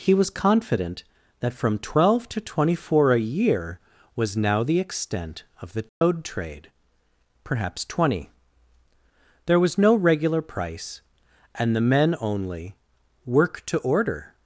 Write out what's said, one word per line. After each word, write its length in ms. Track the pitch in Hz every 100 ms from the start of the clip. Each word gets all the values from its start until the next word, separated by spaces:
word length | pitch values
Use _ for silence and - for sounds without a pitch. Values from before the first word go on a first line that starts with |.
He 140 | -
was 160 | 190 190
confident 720 | - 196 220 - 101 87 90 _ _ _ _
that 120 | 123
from 240 | 123 117 107
twelve 500 | - 151 180 233 -
to 120 | 220
twenty 420 | - - 151 170
four 280 | - 156 139
a 80 | 120
year 600 | 110 151 233 104 85 87 _ _ _
was 200 | - 110
now 280 | 104 104 104
the 160 | 123 170
extent 640 | 185 - - 95 80 80 - _
of 120 | 87
the 100 | 110
toad 400 | - _ 170 170
trade, 480 | - - 82 73 - _ _ _ _ _ _ _
perhaps 420 | - 123 92 -
twenty. 460 | - - 160 92 71 _ _ _ _ _ _ _ _ _ _ _
There 140 | - 175
was 180 | 175 -
no 160 | 202
regular 480 | 226 175 156 160 160
price, 600 | - - 87 82 - - _ _ _ _ _
and 220 | - 117
the 100 | 113
men 300 | 117 135 156 165
only" 580 | 110 104 95 85 87 - _ _ _ _ -
work 340 | 127 175 - -
to 100 | 170
order." 560 | 190 180 214 78 - _